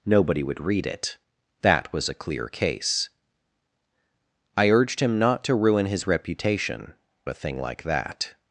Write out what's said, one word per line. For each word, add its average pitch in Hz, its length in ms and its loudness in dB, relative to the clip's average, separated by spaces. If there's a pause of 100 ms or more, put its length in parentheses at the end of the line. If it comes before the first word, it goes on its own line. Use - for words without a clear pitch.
Nobody 87 380 4
would 69 160 -6
read 92 280 -2
it, - 300 -8 (440)
that 90 320 4
was 76 160 -4
a 71 40 -8
clear 58 340 -6
case. - 640 -4 (1500)
I 104 120 4
urged 123 320 4
him 117 180 2
not 120 260 2
to 135 100 0
ruin 107 320 4
his 98 200 -4
reputation 87 880 -2 (360)
a 69 40 -6
thing 67 260 -8
like 62 240 -8
that. - 520 -6 (160)